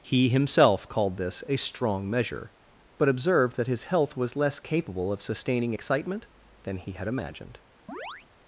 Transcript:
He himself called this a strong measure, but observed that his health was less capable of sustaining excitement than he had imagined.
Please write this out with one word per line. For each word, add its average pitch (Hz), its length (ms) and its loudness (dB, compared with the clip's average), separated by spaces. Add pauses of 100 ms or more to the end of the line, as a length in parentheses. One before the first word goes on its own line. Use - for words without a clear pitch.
He 127 280 4
himself 131 600 4
called 98 280 0
this 92 300 -4
a 139 100 0
strong 98 520 -2
measure, 110 420 -4 (460)
but 147 100 4
observed 131 500 2
that 117 100 0
his 123 180 -2
health 156 320 0
was 123 180 -2
less 143 240 0
capable 98 520 -2
of 101 100 -4
sustaining 120 520 -2
excitement 156 560 -4 (360)
than 95 140 -4
he 92 160 -8
had 95 160 -6
imagined. 110 500 -8 (880)